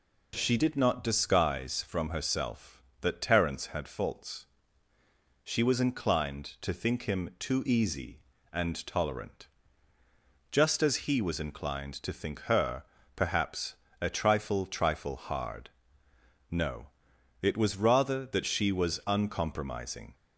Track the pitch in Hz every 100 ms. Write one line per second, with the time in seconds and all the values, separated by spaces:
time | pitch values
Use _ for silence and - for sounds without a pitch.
0 | _ _ _ - - 117 156 139 127 -
1 | 120 107 - 92 78 67 65 - - 87
2 | 78 80 - 80 62 55 - - _ _
3 | 90 - - 113 78 65 - 80 71 -
4 | 92 - - - - _ _ _ _ _
5 | _ _ _ _ - - 120 123 127 123
6 | 110 85 73 69 73 - - 87 117 120
7 | - 95 87 - - 131 131 120 104 69
8 | 64 - _ _ _ 82 85 78 - -
9 | 78 64 50 _ - _ _ _ _ _
10 | _ _ _ _ _ - 151 - 151 135
11 | - 139 92 80 76 - 73 69 71 -
12 | - - 80 71 - 113 67 64 - _
13 | _ - 87 82 76 - - - _ _
14 | - - 110 107 - 101 92 - 82 76
15 | 71 65 - 69 58 53 - _ _ _
16 | _ _ _ _ _ 85 76 58 - _
17 | _ _ _ _ 98 107 107 95 110 127
18 | 135 135 127 98 - - 101 92 87 -
19 | - 101 104 - 80 76 69 60 62 57
20 | 55 - _